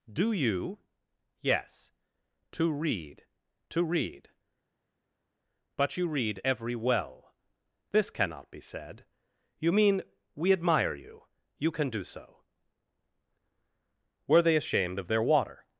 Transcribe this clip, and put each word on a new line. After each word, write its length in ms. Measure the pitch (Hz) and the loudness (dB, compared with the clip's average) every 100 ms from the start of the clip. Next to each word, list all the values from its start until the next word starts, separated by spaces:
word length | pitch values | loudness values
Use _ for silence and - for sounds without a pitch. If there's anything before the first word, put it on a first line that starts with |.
| - | -10
Do 200 | 107 220 | -2 0
you. 480 | 208 123 92 113 208 _ _ _ _ _ _ | 2 0 0 -4 -8 _ _ _ _ _ _
Yes. 500 | 139 92 - - - _ _ _ _ _ _ | 0 0 -2 -16 -18 _ _ _ _ _ _
To 180 | - 165 | -2 0
read. 520 | 147 160 101 73 - _ _ _ _ _ | 0 -2 -2 -6 -16 _ _ _ _ _
To 140 | 165 | -2
read. 460 | 165 170 95 71 - _ _ _ _ _ _ _ _ _ _ _ _ _ _ | 0 0 -2 -6 -20 _ _ _ _ _ _ _ _ _ _ _ _ _ _
But 220 | - 139 - | -2 0 0
you 100 | 175 | 0
read 340 | 147 110 101 | 0 0 0
every 320 | 135 120 117 | -2 -2 -2
well. 580 | 120 120 113 71 - - _ _ _ _ _ _ | -2 2 2 0 -14 -20 _ _ _ _ _ _
This 200 | 208 - | 0 0
cannot 400 | - 95 73 - | -2 -2 -2 -12
be 100 | 76 | -14
said. 440 | - 82 76 104 - _ _ _ _ _ | -10 -10 -10 -14 -18 _ _ _ _ _
You 140 | 160 | 0
mean 300 | 196 208 196 - _ _ | 4 4 2 -4 _ _
we 180 | - 180 | -2 0
admire 420 | 185 170 151 90 | 2 2 2 2
you. 280 | 73 65 71 _ _ _ _ | -4 -12 -20 _ _ _ _
You 120 | 156 | -4
can 180 | - 139 | 0 -2
do 140 | 107 | -2
so. 400 | - - - - _ _ _ _ _ _ _ _ _ _ _ _ _ _ _ _ _ _ - | -6 -12 -14 -20 _ _ _ _ _ _ _ _ _ _ _ _ _ _ _ _ _ _ 4
Were 140 | 160 | 6
they 140 | 165 | 6
ashamed 440 | 156 - 104 90 95 | 2 2 0 0 -2
of 80 | 95 | 0
their 160 | 110 | 0
water. 420 | 120 151 98 71 _ | 4 2 2 -10 _